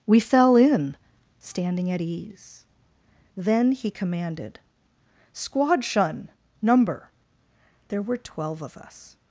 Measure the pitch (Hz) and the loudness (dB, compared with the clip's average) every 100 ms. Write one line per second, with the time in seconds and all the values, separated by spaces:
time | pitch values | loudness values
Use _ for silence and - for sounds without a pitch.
0 | - 226 - 254 254 240 269 240 139 - | 4 2 4 4 6 6 6 4 -2 -8
1 | _ _ _ _ - - 180 180 180 180 | _ _ _ _ -10 -6 -4 -4 -4 -4
2 | 170 165 - 190 - - _ _ _ _ | -6 -8 -12 -20 -20 -20 _ _ _ _
3 | _ _ _ - 185 226 247 262 214 - | _ _ _ -6 0 2 2 0 -6 -4
4 | 185 175 170 160 110 - _ _ _ _ | -6 -4 -6 -8 -12 -16 _ _ _ _
5 | _ _ _ - - 269 285 339 233 214 | _ _ _ -16 -6 -2 0 0 0 -2
6 | 170 143 - _ _ _ 214 254 208 143 | -2 -4 -16 _ _ _ 2 4 2 -4
7 | - _ _ _ _ _ _ _ _ 202 | -14 _ _ _ _ _ _ _ _ -8
8 | 202 247 - - 156 160 147 - - - | -4 -8 -8 -10 -8 -8 -12 -16 -20 -20
9 | - _ _ | -20 _ _